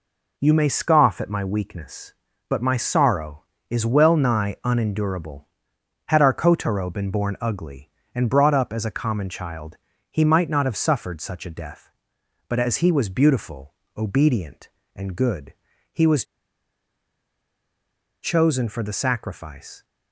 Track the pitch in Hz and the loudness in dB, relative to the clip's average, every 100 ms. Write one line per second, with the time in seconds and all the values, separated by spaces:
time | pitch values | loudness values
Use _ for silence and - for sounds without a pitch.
0 | _ _ _ _ 147 156 151 - - 156 | _ _ _ _ 2 4 2 -2 2 4
1 | 123 - - 104 98 104 101 85 76 - | 4 2 -6 -4 -2 -2 -4 -10 -14 -16
2 | - _ _ _ _ 123 131 127 - 170 | -20 _ _ _ _ -2 0 -2 0 2
3 | 139 90 76 73 _ _ _ 117 113 135 | 2 2 -6 -14 _ _ _ -2 2 4
4 | 160 165 131 113 101 - 123 120 110 101 | 4 4 2 2 0 -4 -2 0 0 -2
5 | 101 92 80 71 _ _ _ _ _ _ | -2 -4 -8 -12 _ _ _ _ _ _
6 | - 156 143 - 170 170 - 101 92 92 | 0 4 4 4 2 2 0 -2 -2 -4
7 | 98 101 101 101 117 98 78 67 - _ | -2 -2 -2 -2 -4 -4 -8 -12 -18 _
8 | _ 120 123 135 147 143 127 113 107 - | _ -4 2 4 4 2 0 -4 -6 -6
9 | 117 107 98 - 87 80 78 - _ _ | -4 -4 -6 -6 -8 -8 -10 -16 _ _
10 | _ - 151 160 156 151 131 - - 139 | _ 0 4 2 2 -2 -2 -2 -2 -2
11 | 95 82 - 90 90 80 76 - _ _ | -4 -8 -8 -8 -10 -10 -12 -14 _ _
12 | _ _ _ _ _ 120 123 - 175 160 | _ _ _ _ _ -2 0 2 2 2
13 | 104 95 147 127 - 71 69 _ _ - | 0 2 4 2 -4 -14 -16 _ _ -6
14 | 107 131 151 117 78 - - _ _ - | -2 2 2 2 -4 -14 -20 _ _ -8
15 | 98 90 127 82 69 _ _ _ _ - | -8 -2 -2 -2 -10 _ _ _ _ 0
16 | 160 147 - _ _ _ _ _ _ _ | 2 2 -2 _ _ _ _ _ _ _
17 | _ _ _ _ _ _ _ _ _ _ | _ _ _ _ _ _ _ _ _ _
18 | _ _ - 170 165 127 117 - 104 104 | _ _ -2 2 2 2 -2 -2 -4 -2
19 | 131 117 - - 78 67 - - _ _ | -2 -2 -6 -10 -14 -14 -20 -20 _ _
20 | _ | _